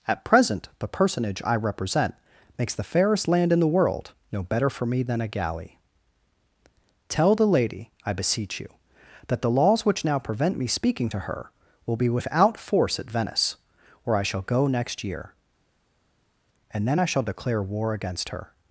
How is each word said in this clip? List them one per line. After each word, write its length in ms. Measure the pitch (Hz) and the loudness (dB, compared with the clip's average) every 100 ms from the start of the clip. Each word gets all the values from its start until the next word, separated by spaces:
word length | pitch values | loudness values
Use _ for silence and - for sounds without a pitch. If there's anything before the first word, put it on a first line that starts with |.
| - | -2
At 180 | 104 | -4
present 440 | - 240 247 95 - _ | 4 6 6 -2 -6 _
the 80 | 107 | -10
personage 540 | - 190 - 107 95 | 0 0 2 -4 -4
I 120 | - | 0
represent 600 | 113 107 - 95 156 107 - _ _ _ - | 0 0 -4 -2 0 -2 -4 _ _ _ -6
makes 180 | 120 | -4
the 80 | - | -4
fairest 460 | - 170 202 214 - | -2 2 2 2 2
land 240 | 175 175 | 2 4
in 80 | 170 | 4
the 140 | 160 | 4
world 380 | 175 135 - - _ _ | 4 2 0 -10 _ _
no 100 | 104 | -8
better 280 | 90 113 135 | -2 0 0
for 160 | - 120 | 0 -2
me 160 | 123 | -2
than 180 | 123 117 | -2 -2
a 80 | 113 | -4
galley. 500 | 110 85 82 87 _ _ _ _ _ _ _ _ _ _ _ _ _ _ | -4 -4 -4 -12 _ _ _ _ _ _ _ _ _ _ _ _ _ _
Tell 280 | - 175 214 | 2 4 4
the 100 | 220 | 4
lady, 440 | 160 117 92 - _ - | 4 2 -4 -14 _ -6
I 60 | |
beseech 480 | 95 95 - 101 - | -4 -2 -4 -4 -8
you, 80 | - _ _ _ - - - | -10 _ _ _ -20 -20 -4
that 140 | 120 | 0
the 80 | 117 | 2
laws 340 | 123 170 220 | 4 4 4
which 200 | 214 190 | 2 0
now 140 | 156 143 | 0 0
prevent 400 | - 110 160 - | -2 -2 0 0
me 100 | 120 | -4
speaking 420 | - 240 240 117 | 0 0 0 -4
to 120 | 101 | -4
her 320 | - 80 - _ _ _ - | -6 -8 -10 _ _ _ -4
will 100 | 113 | 0
be 140 | 123 | 2
without 480 | 120 - 156 208 226 | 0 0 4 4 4
force 420 | - 196 110 - | 0 2 2 0
at 100 | - | -4
Venice, 460 | 113 113 - - - _ _ _ _ | -2 -2 -2 -4 -8 _ _ _ _
where 120 | - 107 | -2 0
I 80 | |
shall 180 | 104 98 | 0 -4
go 260 | 95 123 139 | 0 0 2
next 360 | 123 120 - | 0 -2 -6
year, 300 | 101 76 78 _ _ _ _ _ _ _ _ _ _ _ _ _ _ | -6 -8 -10 _ _ _ _ _ _ _ _ _ _ _ _ _ _
and 160 | 107 110 | -2 0
then 120 | 151 | 2
I 80 | |
shall 180 | 180 139 | 2 0
declare 400 | 107 95 127 113 | -2 -4 -2 -2
war 300 | 98 104 110 | -2 -4 -2
against 360 | 107 92 90 - | -4 -6 -6 -8
her. 220 | 85 - _ _ | -10 -12 _ _